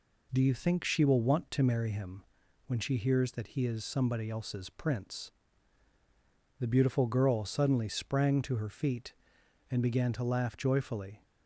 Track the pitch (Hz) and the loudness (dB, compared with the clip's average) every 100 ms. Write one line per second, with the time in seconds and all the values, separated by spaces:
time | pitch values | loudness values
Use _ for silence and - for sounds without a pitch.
0 | _ _ _ 127 131 123 175 175 - - | _ _ _ 2 2 2 -2 -2 -2 2
1 | 143 131 117 156 - - 131 117 113 104 | 4 4 4 0 0 0 2 2 -2 -4
2 | 92 98 - _ _ _ - 120 - 127 | -6 -12 -16 _ _ _ -6 -6 -2 -2
3 | 127 131 127 - 107 - 123 113 - 139 | 2 2 0 -4 -8 -2 -2 -2 -4 0
4 | 127 117 110 110 - 101 90 - 156 117 | 0 0 -4 -6 -8 -10 -12 -4 -2 -2
5 | - - - _ _ _ _ _ _ _ | -4 -14 -14 _ _ _ _ _ _ _
6 | _ _ _ _ _ _ 120 127 131 - | _ _ _ _ _ _ 2 4 4 2
7 | 120 123 135 113 101 - 143 131 107 - | 0 2 2 2 -2 0 2 2 0 -6
8 | - 139 143 139 127 120 107 - 147 123 | -4 0 2 2 0 -4 -4 -4 -4 -2
9 | - _ _ _ _ _ _ 123 120 123 | -8 _ _ _ _ _ _ 0 2 2
10 | 123 117 120 123 123 - 131 135 - 110 | 0 0 -2 0 -2 -2 0 0 -2 -8
11 | 98 101 _ _ | -8 -14 _ _